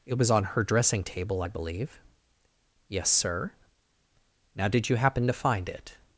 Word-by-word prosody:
"It 125 -1 -4
was 125 -2 +3
on 110 -2 +4
her 115 +5 -1
dressing 115 -1 +3
table, 90 +1 -5
I 85 - -5
believe?" 80 -1 -8 0.9
"Yes, - - -1
sir." - - +3 1.0
"Now 95 +1 -1
did 115 +2 +1
you 130 - +3
happen 125 0 +1
to 125 - +2
find 120 -8 -1
it?" - - -12
110 Hz, 165 wpm, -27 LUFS, 95-125 Hz, 1.0 s, on